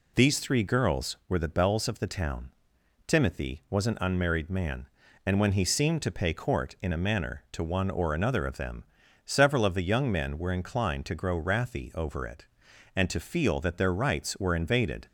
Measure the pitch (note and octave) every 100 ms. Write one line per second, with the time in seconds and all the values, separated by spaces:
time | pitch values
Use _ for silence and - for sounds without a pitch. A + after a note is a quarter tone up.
0 | _ - C3 - - C3 G2 B2+ A2+ C2+
1 | - - _ F2+ D#2+ F2+ F#2 G#2+ - G#2+
2 | G2 - D2+ B1 B1+ _ _ _ _ _
3 | - E3 G#2+ - C2+ C2+ _ G2+ G#2+ G#2+
4 | F#2 F2+ F2 E2 D#2 F#2+ E2 C2 C2+ _
5 | - - - G2 G#2 G2 F2+ - D3+ E3
6 | A2+ - E2+ D#2+ - G#2 B1+ - F#2 D#2+
7 | F#2+ G#2+ B1+ - _ - E2 F#2 F#2+ -
8 | E2+ D2+ A2 A#2+ C2+ C2 B1+ A#1+ - _
9 | _ _ - - C#3 C#3+ G2+ F#2 F2 A2+
10 | C#3+ F2+ C#2 D2+ F2+ F2+ F2 B2 G#2+ C#2
11 | - E2 F#2 E2+ D#2+ G#2+ B2 - B1+ -
12 | D#2 C#2+ A#1 A#1+ - _ - - - -
13 | F2+ E2+ - F3 B2+ C#2+ E2+ E2+ F#2+ F2+
14 | C#3 D#2 - - F#2 E2+ E2 A#2+ F#2+ A1
15 | -